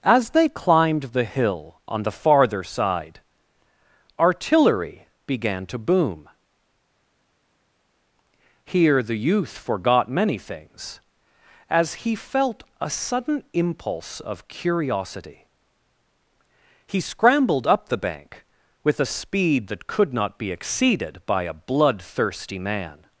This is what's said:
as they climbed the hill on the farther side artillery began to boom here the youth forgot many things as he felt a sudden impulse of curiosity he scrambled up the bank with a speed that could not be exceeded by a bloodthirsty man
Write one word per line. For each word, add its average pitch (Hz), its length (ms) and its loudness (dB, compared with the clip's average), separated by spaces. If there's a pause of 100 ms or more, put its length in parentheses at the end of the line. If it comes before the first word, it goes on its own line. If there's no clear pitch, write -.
as 240 280 4
they 320 180 4
climbed 160 640 2
the 123 120 2
hill 95 640 -2
on 107 160 -4
the 101 140 -4
farther 131 460 4
side 87 560 -4 (960)
artillery 170 920 2 (200)
began 104 380 -2
to 120 140 -8
boom 110 500 0 (2250)
here 156 380 4
the 113 160 -4
youth 160 400 0
forgot 120 500 2
many 147 300 -2
things - 600 -14 (680)
as 165 380 -2
he 226 80 0
felt 269 480 -2 (180)
a 151 100 -4
sudden 247 520 -4 (100)
impulse 165 680 -4
of - 260 -10
curiosity 120 1000 -4 (1400)
he 196 140 -2
scrambled 220 680 2
up 185 220 2
the 123 80 -2
bank 82 480 -10 (400)
with 151 160 2
a 135 120 0
speed 156 540 -2
that 101 220 -10
could 165 260 0
not 104 240 -2
be 98 140 -4
exceeded 90 720 -2
by 95 200 0
a 82 100 -6
bloodthirsty 110 1040 -2
man 92 480 -6 (140)